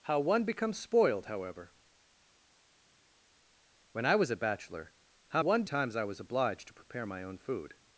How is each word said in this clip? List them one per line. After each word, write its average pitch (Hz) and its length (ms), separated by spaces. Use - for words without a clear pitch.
How 151 140
one 196 260
becomes 220 340
spoiled, 147 480
however! 92 420
When 117 140
I 170 80
was 185 160
a 107 60
bachelor, 95 560
how 160 140
one 202 260
times 135 320
I 110 80
was 101 160
obliged 117 480
to - 40
prepare - 340
my 92 180
own 92 140
food 92 360